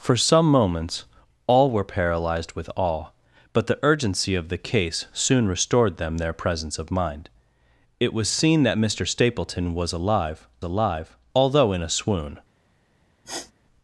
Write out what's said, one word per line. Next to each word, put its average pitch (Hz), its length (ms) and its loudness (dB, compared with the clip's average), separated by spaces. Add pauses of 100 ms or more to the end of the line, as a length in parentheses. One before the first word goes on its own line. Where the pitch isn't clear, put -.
For 127 160 2
some 160 320 4
moments 87 560 0 (400)
all 131 240 6
were 107 140 0
paralyzed 85 680 -2
with - 220 -10
awe, 80 340 -2 (440)
but 110 140 0
the - 160 0
urgency 135 500 0
of 87 160 -4
the 90 80 -4
case - 560 -2
soon 127 340 2
restored 98 500 0
them 82 200 -4
their 82 160 -4
presence 80 460 -4
of 80 100 -10
mind. 82 400 -4 (720)
It 120 120 0
was 107 160 -2
seen 160 360 2
that 107 160 2
Mister 107 260 -2
Stapleton 87 680 -2
was 87 180 -4
alive 87 540 -2 (160)
alive, 87 520 -4 (160)
although 131 400 4
in 90 80 -2
a 80 80 -6
swoon. 78 500 -4 (1400)